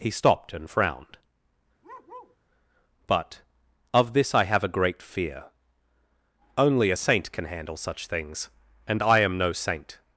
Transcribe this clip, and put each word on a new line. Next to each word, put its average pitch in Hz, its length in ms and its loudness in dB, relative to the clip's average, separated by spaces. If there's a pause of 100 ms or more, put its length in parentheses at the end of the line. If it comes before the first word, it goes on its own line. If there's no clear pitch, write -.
He 117 80 -2
stopped - 420 2
and 80 160 -10
frowned. 76 520 -2 (1900)
"But, - 360 -2 (500)
of 120 220 4
this, 139 200 0
I 110 100 4
have 101 200 0
a 92 80 -4
great 90 300 0
fear. 73 420 -8 (1120)
Only 131 340 4
a 92 60 0
saint 101 380 0
can 87 140 -8
handle 80 300 -10
such - 300 -10
things, 78 440 -8 (360)
and 110 160 -2
I 110 180 6
am 92 180 2
no 90 160 0
saint." - 440 -8 (180)